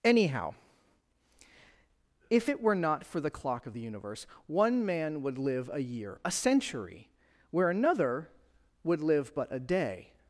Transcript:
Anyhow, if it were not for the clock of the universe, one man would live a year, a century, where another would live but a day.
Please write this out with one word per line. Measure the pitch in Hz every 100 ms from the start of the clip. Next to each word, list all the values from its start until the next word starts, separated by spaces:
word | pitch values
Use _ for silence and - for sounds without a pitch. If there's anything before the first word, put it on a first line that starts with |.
Anyhow, | 233 240 180 131 82 - _ _ _ _ _ _ _ _ - - - _ _ _ _ _ _
if | 233 233
it | 285
were | 220
not | 196 160 147
for | - 175
the | 147
clock | - 139 120 131
of |
the | 117
universe, | 113 104 101 110 - - -
one | 165 220 247
man | 208 170 156 151
would | 139 131
live | 139 127 123
a | 143
year, | 127 120 101 -
a | 180
century, | - 247 269 - 123 90 - - _ _ _ _
where | 165 180
another | 185 285 311 135 127 160 - _ _ _ _
would | 165 170
live | 151 151 127
but | - 127
a | 131
day. | 127 185 131 92 - _